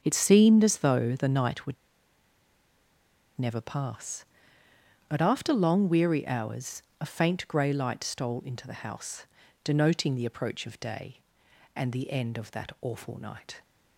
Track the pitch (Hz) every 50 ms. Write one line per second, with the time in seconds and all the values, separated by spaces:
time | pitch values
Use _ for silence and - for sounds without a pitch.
0 | _ 151 - - - - 196 208 220 226 220 220 208 214 - - - 143 127 123
1 | 120 117 127 131 - 135 135 139 127 117 127 - - - - _ _ _ _ _
2 | _ _ _ _ _ _ _ _ _ _ _ _ _ _ _ _ _ _ _ _
3 | _ _ _ _ _ _ _ - 127 117 113 117 - - - 143 139 123 113 -
4 | - - - - - _ _ _ _ _ _ _ _ _ _ _ _ _ _ _
5 | _ _ 151 143 160 190 254 - - - 302 220 180 165 170 202 202 175 170 165
6 | 170 175 160 139 - - 127 120 110 110 113 120 127 - - - _ _ _ _
7 | 151 - - - 170 170 185 175 - - - 151 143 143 143 139 131 123 - -
8 | - - - - 131 120 120 123 - 131 123 - - 131 - - - 110 107 -
9 | - - - - - _ _ _ - _ _ _ _ - 147 147 151 156 170 -
10 | - 156 131 123 117 113 - - 127 113 - - - 117 110 - - 113 104 104
11 | - - 123 _ _ _ _ _ _ _ _ _ - _ _ - 131 127 120 127
12 | 135 - - 131 120 117 117 117 104 - - 110 - - - _ - 127 110 -
13 | - - - - - 107 - - - - - - _ _ _ _ _ _ _